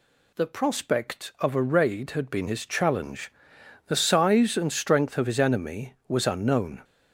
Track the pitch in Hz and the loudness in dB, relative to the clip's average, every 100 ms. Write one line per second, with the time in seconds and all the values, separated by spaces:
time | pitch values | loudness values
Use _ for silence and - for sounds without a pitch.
0 | _ _ _ - 160 - 285 - - 120 | _ _ _ -4 -4 0 -2 -2 0 -2
1 | - - - _ 147 135 127 170 143 101 | -2 -12 -14 _ -2 0 2 2 2 -2
2 | 135 156 131 101 92 113 - - 175 117 | -6 -6 -4 -4 -2 -6 -6 0 0 0
3 | 71 69 - _ _ - - - _ 147 | -4 -12 -16 _ _ -20 -20 -20 _ -2
4 | - 170 175 220 233 - 165 - - 147 | 2 4 6 4 2 0 -2 -4 2 2
5 | 143 - 123 120 135 117 80 90 127 _ | 2 -2 -2 2 2 2 -2 -10 -12 _
6 | _ 127 113 92 110 135 87 69 - _ | _ 0 0 0 2 0 0 -10 -18 _
7 | _ | _